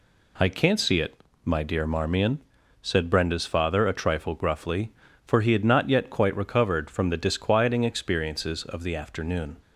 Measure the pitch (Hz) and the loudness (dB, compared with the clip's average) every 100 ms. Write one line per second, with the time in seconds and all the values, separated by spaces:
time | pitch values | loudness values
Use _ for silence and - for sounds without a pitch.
0 | _ _ _ - 92 - 165 214 - 87 | _ _ _ 0 0 4 2 2 2 0
1 | - - _ _ - 80 78 82 78 80 | 0 -8 _ _ -2 -2 0 -2 0 -2
2 | 80 90 104 147 _ _ _ _ - 98 | 0 0 0 -2 _ _ _ _ 0 0
3 | 85 92 87 82 - 82 80 95 101 - | 4 2 2 0 -2 0 2 2 0 0
4 | - 78 - 78 87 78 85 85 110 _ | -2 -2 -4 -4 -2 -2 -4 -4 -6 _
5 | - _ - 117 110 110 110 131 139 131 | -20 _ 0 2 2 2 4 2 4 0
6 | - - 101 98 101 120 110 82 76 - | 0 0 0 0 -2 0 2 0 -2 -2
7 | 92 85 98 - - 110 120 120 117 - | -2 0 -2 -2 2 2 2 0 -2 -4
8 | - 85 78 76 80 80 - 85 87 80 | -4 -2 -2 -6 -6 -6 -8 -8 -6 -6
9 | 76 - 80 90 76 78 _ | -8 -8 -4 -4 -6 -12 _